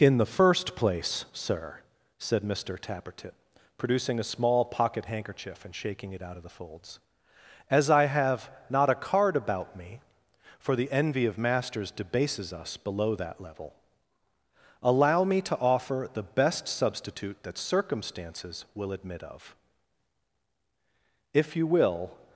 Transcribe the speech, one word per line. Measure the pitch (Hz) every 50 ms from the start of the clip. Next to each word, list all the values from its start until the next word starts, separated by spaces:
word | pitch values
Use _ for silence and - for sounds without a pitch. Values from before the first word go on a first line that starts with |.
'In | 139 139 135
the | 120 110
first | - - - 190 185 175 - - - -
place, | - 120 104 90 85 82 - - - - -
sir,' | - - - - 104 82 80 76 - - - _ _ _ _ _ _
said | _ - - 117 104 98
Mister | 104 101 - - - 90
Tappertit, | 90 - - 101 90 - - - - - - _ _ _ _ _ - _ _ _
producing | - - 120 123 127 - - 123 113
a | 107 - -
small | 110 120 120 123 123 120
pocket | - - - 117 117 - 113 -
handkerchief | - 113 110 110 - 98 - - 98 85 - -
and | 95 90
shaking | - - 107 98 - - 98
it | 95 90 92
out | 87 90
of | 87 82
the | 87 -
folds, | - 90 80 78 82 - - - - _ _ _ _ _ _ _ - - - - - - _
'as | 131 147 143
I | 143 156 147 147
have | 139 139 151 135 131 131 113 - - - - -
not | - 127 139 143 135
a | 127 -
card | - - - 196 208 196 160
about | 143 107 104 101 92 90 - -
me | 92 87 87 - - _ _ _ _ _ _ _ _ _ - -
(for | _ - - 131
the | 120 131 139
envy | 135 135 151 156 139 131 120
of | 113 92
masters | 107 117 120 123 127 120 - - 113 101 90
debases | - - 101 87 - 123 143 139 - - 98 82
us | 87 82 82 - -
below | - _ 104 98 101 107 113 110
that | 90 90 82 - -
level) | 95 82 78 - 80 73 - _ _ _ _ _ _ _ _ _ _ _ _ _ _ _ _ _ _ - _ _
allow | - 123 127 131 143 147 160 175 190
me | 196 190 190 185
to | - 165 -
offer | 123 127 127 120 - - 139 131 127 -
the | - 110 101
best | - - - 135 160 160 - -
substitute | - - - 131 110 - - - 107 - - 104 98 101 _ -
that | 107 - - - -
circumstances | 180 190 202 - 143 110 98 - - - 87 82 82 - - 90 82 - - _ _
will | 104 101 98 98
admit | 92 - 92 87 82
of. | 82 73 64 - - - - _ _ _ _ _ _ _ _ _ _ _ _ _ _ _ _ _ _ _ _ _ _ _ _ _ _ _ _ _ _ _ _ _ _ _
If | - 147 156 151 -
you | 170 165
will | 156 175 175 131 98 87 85 90 104 - - - - -